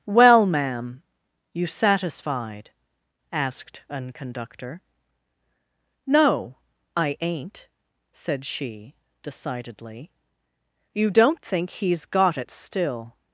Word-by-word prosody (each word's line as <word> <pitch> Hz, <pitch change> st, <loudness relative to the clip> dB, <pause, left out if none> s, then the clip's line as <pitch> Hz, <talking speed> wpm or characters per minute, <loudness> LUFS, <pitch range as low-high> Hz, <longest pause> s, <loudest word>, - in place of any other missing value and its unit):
"Well, 235 Hz, +1 st, +9 dB
ma'am, 130 Hz, -5 st, -3 dB, 0.5 s
you 175 Hz, +1 st, -2 dB
satisfied?" 155 Hz, -, -1 dB, 0.6 s
asked 135 Hz, -3 st, -4 dB
an 130 Hz, -3 st, -8 dB
conductor. 125 Hz, +3 st, -11 dB, 1.2 s
"No, 275 Hz, -, +3 dB, 0.4 s
I 150 Hz, -4 st, 0 dB
aint," 170 Hz, -, -6 dB, 0.4 s
said 145 Hz, -5 st, -5 dB
she, 125 Hz, -2 st, -5 dB, 0.3 s
decidedly. 120 Hz, -, -10 dB, 0.8 s
"You 215 Hz, 0 st, +1 dB
don't 230 Hz, -, +5 dB
think 180 Hz, -2 st, -3 dB
he's 175 Hz, -7 st, -2 dB
got 190 Hz, -4 st, +2 dB
it 125 Hz, -, -7 dB
still?" 120 Hz, -, -5 dB
150 Hz, 90 wpm, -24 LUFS, 125-190 Hz, 1.2 s, Well